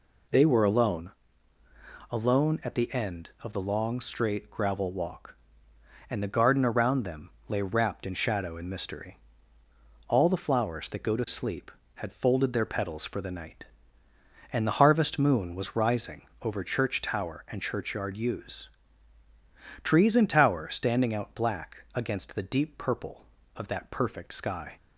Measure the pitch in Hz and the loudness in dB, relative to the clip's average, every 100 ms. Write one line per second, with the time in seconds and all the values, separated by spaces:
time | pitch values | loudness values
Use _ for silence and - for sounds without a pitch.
0 | _ _ _ 127 156 120 104 110 113 85 | _ _ _ 4 6 6 4 4 2 0
1 | 87 _ _ _ _ _ _ - - - | -6 _ _ _ _ _ _ -20 -20 -20
2 | - 117 117 131 151 156 123 - 120 131 | -6 -2 2 4 2 0 -2 -2 -2 -2
3 | 104 85 85 _ 113 104 95 104 113 123 | -4 -6 -12 _ -6 -4 -2 0 0 -4
4 | - - 113 104 - - 101 98 95 95 | -6 -2 -2 -2 -6 -2 0 0 -2 -2
5 | 85 - - - _ _ _ - - - | -6 -6 -20 -20 _ _ _ -20 -20 -20
6 | - 113 101 117 120 135 127 113 117 139 | -8 -4 -2 4 4 4 2 2 2 0
7 | 98 78 85 _ - 107 98 113 110 - | -4 -8 -14 _ -4 -2 0 2 0 -2
8 | 95 92 - 104 90 82 87 95 - 76 | -8 -4 0 -2 -2 -8 -6 -6 -6 -8
9 | 90 - - _ _ _ _ _ - - | -12 -18 -20 _ _ _ _ _ -20 -20
10 | - 123 170 180 - 127 101 80 - 101 | 0 4 4 2 0 0 0 -6 -8 -6
11 | - 113 123 - 120 82 - - _ - | -2 -2 -2 -2 -4 -6 -10 -20 _ -12
12 | 104 - 127 131 131 117 110 - 95 78 | -12 0 2 4 2 0 -2 -2 -4 -6
13 | - 104 92 90 80 - - _ _ _ | -6 -6 -6 -8 -10 -16 -20 _ _ _
14 | _ _ _ - - 120 110 - 143 156 | _ _ _ -20 -6 -2 -2 6 6 6
15 | 151 - 143 127 87 90 95 113 110 120 | 0 2 2 2 0 -6 -4 0 0 0
16 | - 80 - _ 113 104 92 - 131 - | -4 -10 -20 _ -4 -4 -4 -2 -2 -2
17 | - 107 90 78 - 101 - 104 - 107 | -4 -4 -4 -8 -10 -8 -4 -6 -6 -6
18 | 98 98 120 95 - - - _ _ _ | -6 -2 -4 -4 -8 -14 -14 _ _ _
19 | _ - _ - _ - - - - 156 | _ -20 _ -20 _ -20 -20 -10 4 6
20 | 214 226 208 151 131 85 78 - 123 120 | 6 4 4 6 4 2 -6 -4 0 0
21 | 123 107 101 - 113 92 78 - - - | 0 -2 -6 -4 -2 -2 -10 -18 -8 -6
22 | 117 101 - - 95 131 156 - - 120 | -4 -6 -4 -8 -2 -2 -2 -4 -2 -2
23 | - - - _ _ - 104 92 - - | -4 -14 -20 _ _ -12 -6 -6 -8 -4
24 | 120 - - - - 87 76 - _ | -4 -4 -8 -6 -4 -6 -10 -16 _